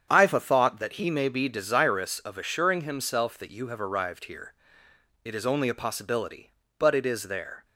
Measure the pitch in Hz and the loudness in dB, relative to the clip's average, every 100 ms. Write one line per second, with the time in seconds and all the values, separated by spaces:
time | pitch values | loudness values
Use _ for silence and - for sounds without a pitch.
0 | _ 165 196 131 - 131 127 123 110 - | _ 6 8 4 4 4 4 2 -10 -4
1 | 170 151 135 127 135 110 98 120 151 98 | -2 0 0 0 -4 -4 0 2 4 2
2 | 90 - 107 95 - - 180 180 151 139 | -4 -8 -8 -10 -6 0 0 0 -4 -6
3 | - 120 117 - 98 101 123 113 101 98 | -2 0 -2 -4 -14 -10 -8 -4 -2 -2
4 | 90 87 - 78 - _ _ _ _ _ | -2 -6 -14 -14 -16 _ _ _ _ _
5 | _ _ 117 107 120 143 127 113 117 - | _ _ -8 -2 0 0 0 -2 -6 -6
6 | 107 120 92 82 - _ _ _ 151 143 | -4 -4 -4 -12 -20 _ _ _ 2 2
7 | 127 113 95 95 80 - _ | 0 -4 -4 -8 -8 -14 _